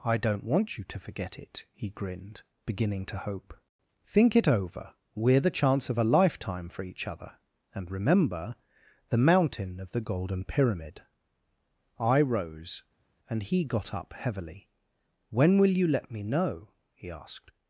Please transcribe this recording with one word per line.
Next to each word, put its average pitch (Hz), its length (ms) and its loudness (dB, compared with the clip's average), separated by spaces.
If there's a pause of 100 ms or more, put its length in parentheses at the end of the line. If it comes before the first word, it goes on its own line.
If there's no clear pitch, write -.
"I 117 140 0
don't 104 260 0
want 185 360 -2
you 98 60 -8
to - 140 -10
forget 95 380 -10
it," - 360 -16
he 104 180 -8
grinned, 95 500 -10 (240)
beginning 101 420 -2
to 101 100 -8
hope. 98 380 -8 (480)
"Think 220 320 4
it 233 120 6
over. 101 460 0 (200)
We're 127 260 4
the 165 180 0
chance 135 340 2
of 110 80 0
a 113 40 2
lifetime 110 680 2
for - 140 -8
each - 240 -10
other. 87 300 -12 (360)
And 90 180 -8
remember 101 640 2 (540)
the 120 80 2
Mountain 127 600 2
of 95 120 -12
the 113 100 -2
Golden 92 420 -4
Pyramid." 92 600 0 (960)
I 123 220 4
rose, 85 600 -2 (460)
and 110 140 -2
he 180 220 0
got 120 280 -4
up 87 200 -8
heavily. 95 560 -8 (600)
"When 160 280 4
will 196 180 4
you 180 100 2
let 147 240 -2
me 107 120 -6
know?" 110 480 -4 (220)
he - 180 -12
asked. - 400 -16 (200)